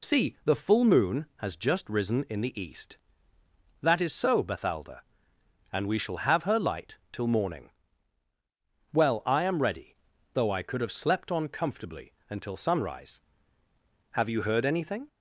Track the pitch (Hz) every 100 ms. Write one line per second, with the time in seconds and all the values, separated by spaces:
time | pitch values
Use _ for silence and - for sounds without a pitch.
0 | - 285 156 - - 147 - 220 240 156
1 | 92 123 160 _ 101 85 123 185 - 107
2 | 98 120 147 104 123 107 85 - - -
3 | _ _ _ _ _ _ _ _ 151 170
4 | 170 - 254 226 90 98 95 80 - -
5 | _ _ _ _ _ _ _ 98 101 107
6 | - 87 135 160 180 226 156 82 - -
7 | _ - 120 113 98 76 58 _ _ _
8 | _ _ _ _ _ _ _ _ _ 151
9 | 147 113 - 139 185 175 120 85 - _
10 | _ _ _ - 113 95 - 123 117 -
11 | 151 185 - 170 151 - 170 - 95 76
12 | - _ _ 104 - 95 - 175 95 67
13 | - - _ _ _ _ _ _ _ _
14 | _ - 110 113 98 113 135 165 160 214
15 | 294 _